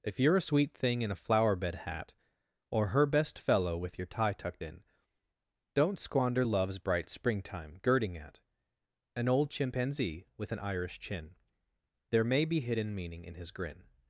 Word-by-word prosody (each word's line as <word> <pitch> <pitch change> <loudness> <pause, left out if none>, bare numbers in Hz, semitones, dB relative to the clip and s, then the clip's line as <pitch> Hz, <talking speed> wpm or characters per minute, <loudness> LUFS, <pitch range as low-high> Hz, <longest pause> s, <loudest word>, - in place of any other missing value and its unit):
If 105 +2 -6
you're 150 +8 +7
a - - +3
sweet 145 -4 +2
thing 120 -2 +1
in 110 -3 -1
a 90 - -8
flower 110 -2 +4
bed 90 -2 -3
hat, - - -8 0.6
Or 105 -1 +2
her 145 +7 +5
best 150 +1 +1
fellow 90 -3 +2
with 90 +1 -6
your 90 - -5
tie 110 +2 0
tucked - - -8
in, - - -10 0.9
Don't 160 +6 +3
squander 125 -2 +2
love's 95 -4 0
bright 85 -2 0
springtime 95 -7 -4
girding 110 -9 +3
at 70 -2 -17 0.7
An 120 +1 0
old 140 +3 +4
chimpanzee 125 - -2
with 105 +1 -8
an 110 - -3
Irish 90 -3 -4
chin: 90 -3 -8 0.7
There 115 -1 +4
may 130 +5 +4
be 160 0 +1
hidden 115 -5 -2
meaning 85 -3 -8
in 85 -1 -13
his 85 0 -11
grin. 85 -6 -9
110 Hz, 175 wpm, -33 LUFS, 90-130 Hz, 0.9 s, you're